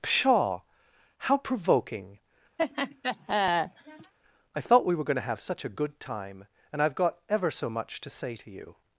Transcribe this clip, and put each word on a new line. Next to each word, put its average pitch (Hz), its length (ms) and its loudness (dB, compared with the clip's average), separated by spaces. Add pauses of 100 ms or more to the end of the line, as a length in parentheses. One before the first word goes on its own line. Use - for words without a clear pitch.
"Pshaw! 131 580 4 (580)
how 269 180 2
provoking. 135 800 0 (2250)
I 139 80 -4
thought - 240 6
we 180 80 2
were 156 100 -2
going 131 160 0
to - 100 -6
have - 80 -2
such - 240 -8
a 143 60 -6
good 147 320 -4
time, 98 440 -10 (280)
and 151 80 -4
I've 147 140 2
got 180 320 0
ever 185 240 2
so - 180 -4
much 113 300 -6
to - 100 -12
say 123 280 -6
to - 140 -16
you." 92 260 -14 (220)